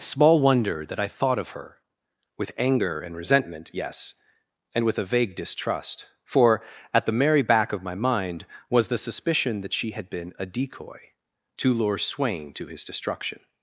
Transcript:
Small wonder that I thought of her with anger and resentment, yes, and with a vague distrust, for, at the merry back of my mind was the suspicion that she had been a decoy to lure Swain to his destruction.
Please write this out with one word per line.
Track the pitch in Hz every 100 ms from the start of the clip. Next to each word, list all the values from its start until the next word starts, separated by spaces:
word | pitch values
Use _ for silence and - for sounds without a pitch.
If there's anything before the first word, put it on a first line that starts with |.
Small | - 135 151 165
wonder | 135 127 104 80
that | 78 123
I | 101
thought | - 135 120
of | 87
her | 73 76 _ _ _ _ _ _
with | - 101 -
anger | 127 131 95 78
and | 85
resentment, | 85 85 139 87 80 -
yes, | 90 71 - - - _ _ _ _ _
and | 120
with | 113 110
a |
vague | 95 123 113
distrust, | 92 85 - - 82 - - - _
for, | _ 143 120 110 - - -
at | 117
the | -
merry | 110 143 151
back | 120 113 104
of | 98
my | 92
mind | 92 127 113 92 85 - - _
was | 123 113
the | 120
suspicion | - - - 156 127 104
that | 98
she | - 113
had | 107 90
been | 90 87 -
a |
decoy | 95 120 135 - - - - _ _ _ _ -
to | 131
lure | 117 107 98
Swain | - - 131 87 73
to | - 80
his | 80
destruction. | - - - 90 - - _ _